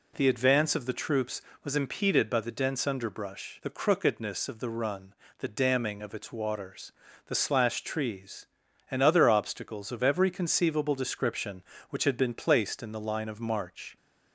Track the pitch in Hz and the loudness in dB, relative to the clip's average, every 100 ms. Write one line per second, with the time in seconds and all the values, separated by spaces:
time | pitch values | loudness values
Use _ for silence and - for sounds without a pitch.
0 | _ - 135 117 127 139 156 151 123 120 | _ 0 2 4 6 6 4 0 -2 -6
1 | - 139 123 - - - 147 143 135 - | 0 0 0 -6 -12 -12 -4 -2 -2 0
2 | 196 156 110 117 110 113 131 135 - 135 | 2 2 2 0 -2 -2 -2 0 -2 -2
3 | 117 98 101 95 - - 139 - - 185 | -4 -4 -8 -8 -14 -10 -10 -2 0 2
4 | 151 117 107 95 - 113 120 113 113 98 | 2 0 -6 -4 -6 -4 -4 -2 -2 -4
5 | 95 _ - _ 127 107 127 127 113 104 | -10 _ -20 _ -8 0 2 2 -2 -4
6 | 107 107 - 113 107 107 95 - - _ | -8 -10 -8 -4 -2 -4 -8 -12 -18 _
7 | - - _ 123 - 135 123 - - 165 | -20 -20 _ -2 2 4 4 0 -6 -4
8 | 131 95 98 - - _ _ _ _ 131 | -4 -6 -12 -18 -18 _ _ _ _ 4
9 | 139 170 135 107 - - 117 107 101 117 | 6 8 6 6 2 -10 -8 -8 -8 0
10 | 127 151 185 180 175 - 170 151 143 135 | 2 4 0 0 -2 2 2 2 0 0
11 | 127 - 123 - 107 95 _ - - 143 | -2 0 -2 -2 -8 -8 _ -20 -10 -2
12 | 147 123 123 117 - 139 104 - 110 110 | 0 2 0 0 2 4 2 -6 -8 -6
13 | 107 107 110 107 113 107 90 - - - | -4 -4 -4 -6 -2 -2 -4 -12 -18 -18
14 | _ _ _ | _ _ _